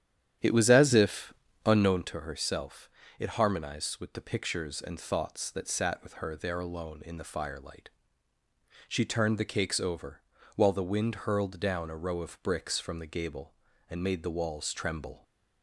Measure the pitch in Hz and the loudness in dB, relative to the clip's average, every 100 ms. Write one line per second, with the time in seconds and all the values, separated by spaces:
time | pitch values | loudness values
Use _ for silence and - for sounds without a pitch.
0 | _ _ _ _ 113 113 110 123 147 117 | _ _ _ _ 4 4 10 10 10 8
1 | 101 - - - _ _ 110 107 98 92 | 6 2 -14 -20 _ _ 4 6 6 2
2 | - 82 76 - - 87 69 - - _ | -2 -8 -8 -6 -4 -4 -6 -14 -20 _
3 | - - 104 - 107 92 73 73 - - | -20 -10 -6 2 2 2 -4 -6 -8 -8
4 | 87 - - 110 - 90 78 - - 85 | -10 -12 -6 -6 -4 -6 -6 -8 -8 -10
5 | - 87 - - - 92 - - 90 - | -4 -2 -4 -8 -8 -8 -6 -2 -2 -2
6 | 82 - 82 78 90 87 87 87 80 76 | -12 -10 -8 -6 -4 -4 -4 -6 -8 -12
7 | 80 82 78 - 76 69 69 - - _ | -12 -12 -8 -6 -6 -8 -14 -20 -20 _
8 | _ _ _ _ _ _ _ - - - | _ _ _ _ _ _ _ -20 -6 -2
9 | 110 - 107 107 107 110 95 - 92 85 | 0 2 2 2 0 0 0 0 -2 -4
10 | - - _ _ - - 104 95 90 104 | -8 -16 _ _ -12 4 4 4 0 0
11 | 113 107 - 104 98 92 98 90 80 80 | 0 -2 -2 0 -2 -2 -2 -2 -4 -6
12 | 90 87 80 - - 85 - - - 85 | -4 -4 -6 -6 -2 -2 -2 -6 -4 -8
13 | 80 87 82 69 71 _ _ _ _ 87 | -6 -4 -4 -6 -14 _ _ _ _ -4
14 | 95 90 87 82 82 76 - - 82 80 | -2 0 -2 -2 -4 -4 -8 -4 -4 -4
15 | 85 - _ _ _ _ | -8 -14 _ _ _ _